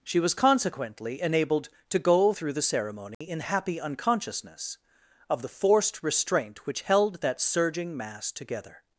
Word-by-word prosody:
She 175 Hz, -, +1 dB
was 175 Hz, 0 st, +3 dB
consequently 160 Hz, -, +1 dB
enabled 160 Hz, -3 st, +1 dB, 0.2 s
to 190 Hz, -, +2 dB
go 180 Hz, +4 st, +5 dB
through 160 Hz, -8 st, -3 dB
the 150 Hz, -, -3 dB
ceremony 105 Hz, -, -2 dB
in 165 Hz, -2 st, -6 dB
happy 185 Hz, -1 st, -2 dB
unconsciousness 165 Hz, -, -3 dB, 0.5 s
of -, -, -1 dB
the -, -, -7 dB
forced 210 Hz, +1 st, +3 dB
restraint 150 Hz, -, 0 dB
which 140 Hz, -, -4 dB
held 195 Hz, -2 st, +3 dB
that 125 Hz, -, -2 dB
surging 170 Hz, -1 st, 0 dB
mass 110 Hz, -1 st, -6 dB
together. -, -, -10 dB
165 Hz, 145 wpm, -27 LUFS, 140-190 Hz, 0.5 s, go